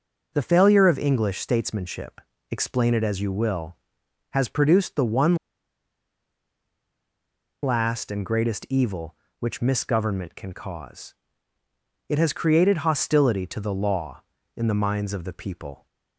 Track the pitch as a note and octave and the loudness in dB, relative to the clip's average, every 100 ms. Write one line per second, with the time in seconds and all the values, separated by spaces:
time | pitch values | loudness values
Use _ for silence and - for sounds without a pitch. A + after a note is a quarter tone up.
0 | _ _ _ D3 - F3 G3+ G3+ F#3+ C#3 | _ _ _ -4 2 4 6 6 4 4
1 | C#3+ B2+ G#2 F#2+ - A#2 A2 G#2+ F2+ - | 0 2 0 -2 -2 -2 0 -6 -6 -8
2 | - - _ _ _ A2 - B2+ A#2+ A#2 | -12 -14 _ _ _ -6 -4 0 2 2
3 | G#2+ F#2+ G2+ F#2+ A2+ F#2 D#2+ - _ _ | 0 -2 -2 0 -2 -2 -6 -14 _ _
4 | _ _ _ C#3 C3 - C#3+ F#3 F#3 - | _ _ _ -2 -2 0 4 4 2 -2
5 | A#2+ A#2 D#3 F3 _ _ _ _ _ _ | 0 2 2 2 _ _ _ _ _ _
6 | _ _ _ _ _ _ _ _ _ _ | _ _ _ _ _ _ _ _ _ _
7 | _ _ _ _ _ _ C3+ A#2+ A2+ A#2 | _ _ _ _ _ _ -2 0 0 -2
8 | - G#2 F#2+ A2+ A#2 G#2+ - C3+ A#2+ F#2 | -4 -4 0 0 0 -2 -2 0 0 -2
9 | D#2+ _ _ _ A#2+ - A#2+ B2+ - A#2+ | -8 _ _ _ -6 -2 0 0 0 0
10 | G#2+ G2 E2+ - G2 F#2 G2 E2+ C#2 - | 0 -2 -6 -10 -12 -10 -10 -10 -12 -16
11 | - _ _ _ _ _ _ _ _ _ | -20 _ _ _ _ _ _ _ _ _
12 | _ D3 D#3+ - E3 D#3 F#3 F3 D3+ D3+ | _ 0 0 0 2 4 4 2 0 -2
13 | - D3+ C3+ G2 F#2 - G#2 G2 G2+ F#2 | 2 2 4 0 -4 -6 -4 -2 -2 -2
14 | D2+ - _ _ _ - A#2 G#2 G#2 G#2 | -4 -14 _ _ _ -4 0 2 0 0
15 | G2+ G2 F2 - G2+ F2 D2+ C#2 _ _ | -4 -6 -8 -8 -8 -8 -10 -14 _ _
16 | _ | _